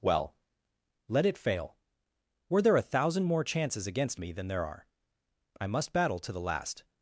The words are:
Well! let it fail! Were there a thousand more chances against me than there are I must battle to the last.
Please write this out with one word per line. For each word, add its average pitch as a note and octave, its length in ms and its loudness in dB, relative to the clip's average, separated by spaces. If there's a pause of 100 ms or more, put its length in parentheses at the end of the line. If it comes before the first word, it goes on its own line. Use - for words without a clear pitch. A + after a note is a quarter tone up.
Well! D#2+ 340 2 (720)
let C3+ 180 2
it G3 120 0
fail! F2+ 400 -4 (720)
Were G3 140 4
there G#3 140 6
a A#2 60 6
thousand E3 420 0
more E3 200 2
chances B2+ 420 -2
against B2 340 -2
me E2+ 140 -6
than F#2 160 -6
there F#2 180 0
are - 200 -12 (760)
I G2+ 60 -4
must A#2 260 -2
battle D3+ 280 0
to - 120 -10
the F2+ 80 -6
last. F2 440 -6 (180)